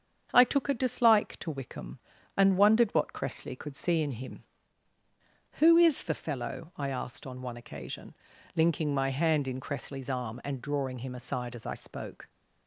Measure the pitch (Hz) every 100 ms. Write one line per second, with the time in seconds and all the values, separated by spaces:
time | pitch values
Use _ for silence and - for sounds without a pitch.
0 | _ _ _ 240 254 277 - 254 254 -
1 | 233 214 - - - 139 127 - 120 127
2 | _ _ _ - 196 185 208 220 226 165
3 | - - 135 - - 127 147 139 - 165
4 | 147 113 131 - _ _ _ _ _ _
5 | _ _ _ _ _ - 320 330 339 269
6 | - - - 131 120 - 160 - 139 127
7 | 123 - 135 127 127 120 - 139 135 -
8 | - - _ - - 165 165 - 151 139
9 | 135 131 165 151 131 131 - 139 - 135
10 | 127 127 120 113 - 135 135 147 131 127
11 | 127 127 - 131 123 117 123 - - 131
12 | 110 - - _ _ _